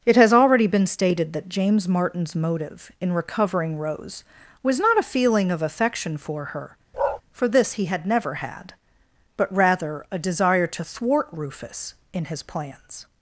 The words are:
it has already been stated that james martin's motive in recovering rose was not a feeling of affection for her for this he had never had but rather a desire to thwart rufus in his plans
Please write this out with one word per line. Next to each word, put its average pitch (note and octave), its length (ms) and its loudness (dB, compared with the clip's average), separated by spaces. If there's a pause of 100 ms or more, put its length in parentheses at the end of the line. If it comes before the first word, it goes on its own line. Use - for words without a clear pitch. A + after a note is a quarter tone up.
it A#3 120 4
has A3 180 8
already B3 320 6
been G3 220 2
stated E3+ 460 0
that G3+ 140 -8
james G3 400 0
martin's F3+ 480 -2
motive D#3+ 640 -6
in F3+ 140 -2
recovering E3+ 640 -2
rose D3+ 460 -8 (400)
was C4 160 0
not A4+ 180 4
a G#4+ 60 2
feeling A3 480 2
of D#3+ 100 -2
affection D#3+ 560 -2
for D3 280 -8
her - 320 -12 (540)
for - 160 0
this A#3 240 2
he G3+ 140 -2
had E3 200 -4
never G#3 280 -2
had - 400 -12 (640)
but - 160 -2
rather F#3 600 2
a F#3+ 60 -6
desire F3+ 500 0
to E3+ 160 -8
thwart C4 480 -2
rufus - 640 -12 (180)
in E3+ 140 -4
his D#3+ 180 -10
plans - 640 -12 (140)